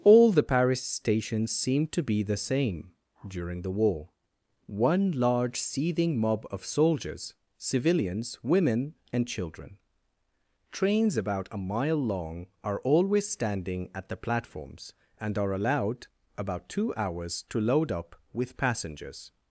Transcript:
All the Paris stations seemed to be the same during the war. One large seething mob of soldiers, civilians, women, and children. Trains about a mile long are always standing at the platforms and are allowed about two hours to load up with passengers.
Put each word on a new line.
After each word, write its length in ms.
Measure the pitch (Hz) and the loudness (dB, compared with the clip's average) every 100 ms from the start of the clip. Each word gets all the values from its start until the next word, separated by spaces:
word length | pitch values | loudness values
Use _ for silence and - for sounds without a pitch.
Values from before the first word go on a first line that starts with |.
All 280 | 208 226 233 | 10 10 10
the 120 | 170 | 6
Paris 380 | 123 127 127 127 | 4 2 4 2
stations 680 | - - - 110 - 110 110 | -4 -4 0 0 0 -2 -2
seemed 400 | - - 139 156 | -2 0 0 0
to 100 | - | -2
be 220 | 131 107 | 0 0
the 140 | 101 104 | 0 -2
same 520 | - 135 131 85 - _ _ _ 101 | 0 0 0 -2 -10 _ _ _ -10
during 340 | 90 87 87 | -6 -6 -4
the 160 | 92 98 | -4 2
war. 320 | 110 80 78 _ _ _ _ _ | 2 2 -8 _ _ _ _ _
One 460 | - 98 123 180 196 | -12 0 2 4 2
large 500 | 139 123 123 123 - | 2 2 2 0 -4
seething 560 | - - 160 165 170 135 | -6 -2 -2 0 0 2
mob 300 | 110 110 - | 0 0 -4
of 160 | 95 | -10
soldiers, 680 | - - 160 147 80 - - - _ _ | -4 2 2 2 -4 -10 -14 -18 _ _
civilians, 800 | - 123 147 175 95 95 117 - | -4 0 2 2 0 -4 -6 -8
women, 540 | 117 185 156 113 139 - _ | 0 2 2 0 -2 -10 _
and 140 | 123 120 | -2 -2
children. 500 | - 85 80 71 98 _ _ _ _ _ _ _ _ _ | -4 -6 -8 -16 -18 _ _ _ _ _ _ _ _ _
Trains 460 | - 190 214 226 131 | -2 0 2 2 0
about 320 | 98 98 95 | -2 -4 -4
a 80 | 101 | -6
mile 420 | 92 107 143 160 | -2 0 0 0
long 460 | 123 95 80 82 92 _ | 0 -2 -4 -8 -12 _
are 160 | 104 101 | -4 -2
always 500 | 127 156 196 202 202 | 4 4 4 0 -2
standing 640 | - 110 98 90 92 90 | -4 -2 -2 -4 -4 -6
at 160 | 95 - | -10 -10
the 80 | - | -8
platforms 760 | - 117 - 82 69 87 - _ _ _ | -2 -4 -4 -12 -12 -16 -18 _ _ _
and 180 | 107 104 | -4 0
are 160 | 98 | 0
allowed 540 | 95 110 143 104 131 - _ _ | 0 0 2 0 -4 -12 _ _
about 340 | - 101 90 - | -8 -6 -6 -6
two 260 | - 226 - | -4 -4 -2
hours 460 | 98 87 87 - - | -4 -4 -6 -8 -6
to 120 | 117 | -2
load 300 | 107 143 151 | 2 2 0
up 240 | 90 - - _ | -4 -6 -18 _
with 240 | 113 127 - | -6 -6 -2
passengers. 720 | 131 113 82 76 71 - - _ _ | -2 -2 -8 -10 -12 -14 -20 _ _